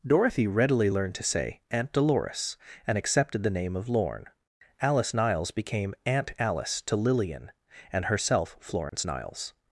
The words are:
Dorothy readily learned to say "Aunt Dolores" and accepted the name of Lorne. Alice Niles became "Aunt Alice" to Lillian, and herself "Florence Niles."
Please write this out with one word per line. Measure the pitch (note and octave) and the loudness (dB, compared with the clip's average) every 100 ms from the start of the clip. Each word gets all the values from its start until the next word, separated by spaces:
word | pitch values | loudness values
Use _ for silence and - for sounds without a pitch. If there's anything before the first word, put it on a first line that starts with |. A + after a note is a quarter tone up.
Dorothy | B2+ D#3 A#3+ - G#2+ | 4 4 4 2 2
readily | G2+ C3 B2 G#2 | 4 4 4 4
learned | G2 F#2+ - | 2 -2 -4
to | |
say | - - A#1+ - _ | -2 -2 -4 -8 _
"Aunt | A#2 C3 | -4 0
Dolores" | C#3 D3 C3 - - - - - - - | 2 4 2 0 -6 -8 -10 -20 -8 -2
and | G#2 | -2
accepted | - - C#3 G#2+ | 2 2 2 0
the | G#2 | 0
name | F#2 F2+ F#2 | 0 -2 -4
of | A#2 | 0
Lorne. | A#2 E2+ G#1+ - _ _ _ - _ | 0 0 -4 -14 _ _ _ -20 _
Alice | C3+ C#3+ - | 2 2 0
Niles | A#2 A2+ F2 E2 | 0 2 0 -2
became | - - G#2+ G2 - - | -4 -4 -4 -4 -4 -2
"Aunt | C3+ C3 - | -2 -2 -2
Alice" | A2+ E2 - - | -2 -2 -4 -8
to | - G#2 | -2 0
Lillian, | A#2 B2+ F#2 C2+ B1 _ _ - - | 2 2 0 -6 -12 _ _ -20 -6
and | F#2+ F2+ | -4 0
herself | G#2 - A2+ E2 - | 0 2 0 0 -8
"Florence | - F#2 D2 - | -6 -4 -4 -6
Niles." | F2+ C2 G1+ - - _ _ | -6 -6 -8 -10 -12 _ _